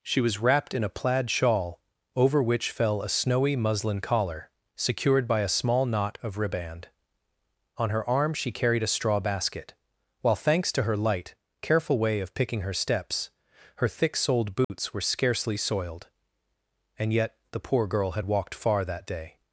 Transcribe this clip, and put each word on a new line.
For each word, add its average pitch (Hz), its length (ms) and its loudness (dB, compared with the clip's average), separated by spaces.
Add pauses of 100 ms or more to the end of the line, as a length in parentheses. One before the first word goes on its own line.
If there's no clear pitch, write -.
She - 180 0
was 107 180 0
wrapped 131 340 2
in 127 100 0
a 101 60 0
plaid 127 400 0
shawl, 98 500 2 (360)
over 135 260 4
which 117 300 0
fell 107 320 0
a 101 60 -6
snowy 131 460 2
muslin 107 460 0
collar, 95 500 -2 (240)
secured 135 540 0
by 110 140 2
a 98 60 0
small 123 380 0
knot 104 360 0
of 104 160 -6
riband. 87 500 -4 (880)
On 110 140 0
her 110 180 -2
arm 143 260 0
she 123 180 -4
carried 117 300 2
a 107 120 -2
straw 104 260 2
basket; 95 540 -4 (480)
while, 110 140 4
thanks 170 360 0
to 123 120 0
her 107 120 0
light, 104 380 -2 (260)
careful 156 380 2
way 110 220 2
of 92 140 -6
picking 117 280 0
her 95 120 -4
steps, - 560 -4 (460)
her 120 120 2
thick - 280 0
soled 117 400 0
boots - 380 -2
were 98 80 -4
scarcely 117 560 -2
soiled; 87 500 -4 (920)
and 110 140 0
yet 113 240 0 (160)
the - 80 -4
poor 120 260 2
girl 95 260 0
had 92 140 -4
walked 98 300 -2
far 104 300 0
that 87 220 -8
day. 82 320 -8 (140)